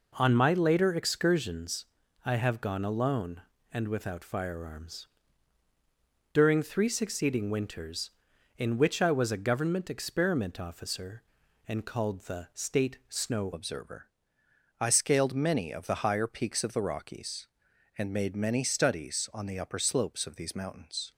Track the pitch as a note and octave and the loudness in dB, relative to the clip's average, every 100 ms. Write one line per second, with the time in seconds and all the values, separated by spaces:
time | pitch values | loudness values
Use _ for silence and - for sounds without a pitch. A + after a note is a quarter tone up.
0 | _ - B2+ A#2+ C3+ F3+ D#3+ E3+ F#3+ E3 | _ 2 6 8 6 6 4 6 4 2
1 | - - E3+ F3 A2+ E2 E2+ - - _ | -2 2 4 4 0 -6 -8 -10 -10 _
2 | _ _ B2+ B2 B2 A2+ G#2+ G2 G2+ G#2+ | _ _ -2 2 0 0 -2 -2 -2 0
3 | C3 C3+ F2 F2 - _ _ A#2+ A2 G#2+ | 2 0 -4 -10 -16 _ _ -4 -2 -2
4 | G2+ F2 - G#2 F#2 E2+ E2 D#2 E2 - | -4 -8 -6 -4 -4 -4 -8 -10 -12 -14
5 | - _ _ _ _ _ _ _ _ _ | -16 _ _ _ _ _ _ _ _ _
6 | _ _ _ D3 D3+ D#3 D3 - A3+ - | _ _ _ 6 6 6 2 0 0 0
7 | G#3 - C#3+ B2 G2+ G#2 G#2 - D#2+ E2 | -4 0 0 0 0 -2 -4 -8 -8 -8
8 | - _ _ _ _ _ A#2 A#2 D3+ - | -10 _ _ _ _ _ -2 2 2 4
9 | F3 C3+ A#2 G2+ G#2+ B2 D#3+ F#3 F3 B2 | 2 2 2 0 0 0 0 -2 -4 -8
10 | - - F3+ D#3+ F#2+ - F2 - - - | -4 0 2 2 0 -6 -12 -10 -8 -8
11 | F#2 A2+ _ _ _ _ - A2 - B2 | -8 -14 _ _ _ _ -6 -6 -4 -2
12 | G#2+ F#2+ - F2 F2 - - C#3 C3 - | -2 -2 -8 -10 -10 -10 0 2 2 -2
13 | _ - - A2+ F#2+ E2 - C#2 A1+ A1 | _ -6 -2 -2 -2 -6 -8 -8 -10 -16
14 | - _ _ _ _ _ _ _ A#2 - | -18 _ _ _ _ _ _ _ 2 2
15 | - C#3 C3+ C3 D#3 D3 E2 D#2+ F#2 F#2+ | 4 4 4 2 2 0 -2 -8 -4 0
16 | G#2+ G#2 A2+ - G#2+ - A2 A#2+ F#2+ D2+ | 2 2 0 -2 -4 -2 -2 -2 -2 -4
17 | - - - - - _ _ _ _ - | -8 -14 -10 -12 -14 _ _ _ _ -6
18 | G2+ G2+ G2 G2+ G#2+ B2 C3 - C#3+ F2 | -2 0 0 0 0 0 0 2 2 0
19 | C#2 - - A2 G2+ F#2+ F2+ F#2 - C#3 | -6 -6 -6 -6 -6 -6 -6 -2 0 0
20 | F#2 - - D2+ E2 F#2+ F#2+ F#2+ E2 - | 0 -4 -8 -8 -8 -6 -8 -10 -12 -10
21 | - | -10